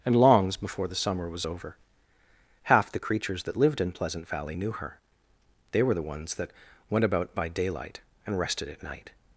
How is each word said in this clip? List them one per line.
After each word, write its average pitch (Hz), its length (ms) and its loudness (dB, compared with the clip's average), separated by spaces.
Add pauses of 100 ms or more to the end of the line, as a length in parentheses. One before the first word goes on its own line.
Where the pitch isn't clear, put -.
And 123 100 4
longs 117 420 6
before 98 300 -6
the 87 80 -10
summer 90 340 -2
was 85 160 -8
over, 82 340 -8 (840)
half 113 280 6
the 101 80 -4
creatures 98 440 -4
that - 140 -4
lived 139 240 2
in 90 100 0
Pleasant 82 360 -6
Valley 76 280 -6
knew 98 180 -4
her. - 280 -10 (720)
They 107 100 2
were 123 120 2
the 85 80 -2
ones 76 340 -8
that - 160 -6 (380)
went 110 140 4
about 92 300 0
by 85 140 -2
daylight 82 520 -4 (260)
and 101 120 -2
rested 82 300 -4
at - 160 -14
night. - 260 -12 (260)